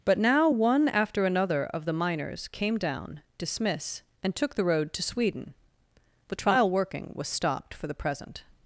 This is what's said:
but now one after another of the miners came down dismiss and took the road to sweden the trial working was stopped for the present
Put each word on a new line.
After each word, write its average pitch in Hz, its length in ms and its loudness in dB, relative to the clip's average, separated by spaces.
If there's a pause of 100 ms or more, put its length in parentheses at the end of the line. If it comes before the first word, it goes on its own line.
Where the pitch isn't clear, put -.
but 190 140 4
now 269 320 6
one 262 420 4
after 208 380 2
another 185 420 2
of 156 180 -6
the 160 80 0
miners 160 540 -4
came 214 300 -2
down 147 440 -4 (160)
dismiss - 640 -4 (200)
and 190 120 -2
took - 200 -2
the 196 100 0
road 156 280 2
to - 100 -6
sweden - 500 -2 (760)
the - 80 -6
trial 208 340 4
working - 460 -2
was - 120 -6
stopped - 460 -4
for - 140 -8
the 151 80 -6
present - 480 -6 (220)